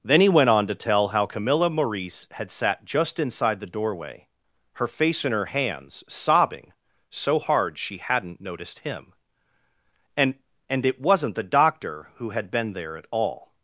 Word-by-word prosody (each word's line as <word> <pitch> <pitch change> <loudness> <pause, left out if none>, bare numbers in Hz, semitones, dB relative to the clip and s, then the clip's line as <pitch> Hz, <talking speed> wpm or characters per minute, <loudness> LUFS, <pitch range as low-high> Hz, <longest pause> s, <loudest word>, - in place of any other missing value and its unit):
Then 155 +6 +6
he 200 - +8
went 155 -9 +7
on 105 -2 +5
to 105 - -3
tell 105 -2 +2
how 105 -1 +2
Camilla 140 +12 +1
Maurice 110 - -3
had - - -9
sat - - 0
just 160 +3 -1
inside 115 -7 0
the 105 - -9
doorway, 105 -2 -6 0.5
her - - -2
face 160 -1 +1
in 135 - +1
her 105 -4 -1
hands, 90 - -4
sobbing, - - +2 0.4
so - - +1
hard - - 0
she - - -5
hadn't 85 -1 -2
noticed 90 -3 -10
him; - - -9 1.0
and 135 -2 +3 0.3
and 135 0 -1
it 130 0 0
wasn't 180 0 +3
the 110 - -3
doctor 95 - +2
who 115 -2 -8
had 105 -4 -5
been 115 -3 -2
there 80 -4 -8
at 80 - -15
all! - - -3
110 Hz, 170 wpm, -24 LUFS, 100-145 Hz, 1.0 s, he